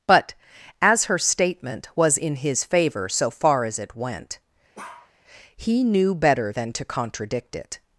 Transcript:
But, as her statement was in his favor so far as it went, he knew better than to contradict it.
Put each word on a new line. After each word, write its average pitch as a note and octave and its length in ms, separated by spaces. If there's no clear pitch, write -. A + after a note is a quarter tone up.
But, F3+ 260
as G#3+ 240
her F3+ 140
statement - 760
was D#3+ 200
in D3+ 200
his C3+ 280
favor D3 440
so A#2+ 240
far C#3 320
as A2 160
it G2+ 160
went, A#2 420
he A#3+ 300
knew F#3+ 300
better C3+ 360
than A#2 260
to - 100
contradict A#2 720
it. - 240